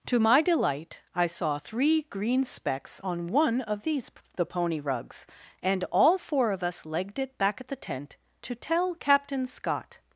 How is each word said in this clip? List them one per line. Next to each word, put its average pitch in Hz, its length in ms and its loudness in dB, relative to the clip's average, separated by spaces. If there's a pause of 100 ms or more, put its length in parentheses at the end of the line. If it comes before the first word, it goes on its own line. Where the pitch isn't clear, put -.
To 240 120 2
my 220 220 6
delight 190 580 0 (160)
I 175 120 4
saw 156 300 -2
three 294 540 0
green 233 340 0
specks - 600 -6
on 175 240 -4
one 247 360 2
of 208 200 -4
these 302 280 -4 (240)
the 175 100 0
pony 170 340 -2
rugs 127 480 -4 (340)
and 185 300 0
all 294 280 4
four 254 320 0
of 185 120 -2
us 175 220 -4
legged 180 340 -4
it 262 200 -6
back 196 200 0
at - 100 -12
the 185 60 -4
tent 143 420 -6 (260)
to 240 120 -6
tell 349 400 0
Captain 277 520 0
Scott. - 520 -6 (160)